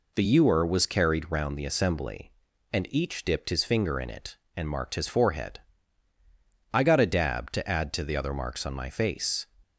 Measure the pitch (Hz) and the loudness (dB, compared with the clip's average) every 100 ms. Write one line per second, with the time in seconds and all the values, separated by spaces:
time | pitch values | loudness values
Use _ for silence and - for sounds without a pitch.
0 | _ - 101 147 143 82 85 92 - - | _ 0 4 6 6 6 4 2 2 2
1 | 82 80 78 78 73 71 71 - 95 82 | 2 2 0 -4 -2 -4 -4 0 0 0
2 | 60 50 - _ _ _ _ 104 90 139 | -4 -10 -16 _ _ _ _ -4 -2 -2
3 | 170 - - 80 - 90 - 117 92 67 | -4 -4 -2 -2 0 -4 2 2 2 -2
4 | 64 55 - - _ - 78 71 64 - | -6 -10 -14 -18 _ -6 -4 -4 -4 -4
5 | - 120 113 73 52 - _ _ _ _ | -2 2 2 0 -10 -12 _ _ _ _
6 | _ _ _ _ _ _ _ 117 139 156 | _ _ _ _ _ _ _ 2 4 4
7 | 104 87 76 60 - - - 85 73 - | 4 2 0 -2 -6 -6 -2 -2 -2 -4
8 | 73 73 69 69 62 - 71 67 65 - | -2 -2 -2 -4 -6 -6 -8 -6 -8 -2
9 | 110 69 - - - _ _ | -4 -2 -4 -4 -8 _ _